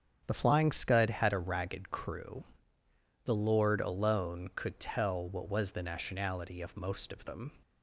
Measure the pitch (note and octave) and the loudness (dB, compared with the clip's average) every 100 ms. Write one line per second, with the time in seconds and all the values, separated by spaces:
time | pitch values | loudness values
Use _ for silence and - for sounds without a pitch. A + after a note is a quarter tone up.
0 | _ _ - F#2 A#2+ D3 D#3 - - A#2+ | _ _ -6 2 4 6 4 2 6 6
1 | A2+ A2 G#2+ F#2+ F2+ F2+ F2 - F#2+ - | 4 2 2 2 -2 -4 -4 -8 -8 -8
2 | - E2+ F2 - - - _ _ _ _ | -6 -8 -8 -12 -14 -20 _ _ _ _
3 | _ _ - G#2+ G#2+ A2 G#2+ G#2 F#2 F#2 | _ _ 0 2 4 4 4 2 0 0
4 | G#2+ G#2+ F2 F2 F#2 - - - - - | 2 2 0 -6 -8 -6 -8 -6 -6 0
5 | G#2 F2+ F2 F#2 F#2 G2+ G2+ - F2 E2+ | 0 0 -4 -6 -2 0 0 -2 -6 -6
6 | - G2 G2 F#2 E2+ F2 E2+ - F2+ G2 | -6 -4 -4 -4 -6 -8 -8 -6 -4 -2
7 | - - - D#2+ C3+ - _ _ | -4 -6 -10 -10 -10 -14 _ _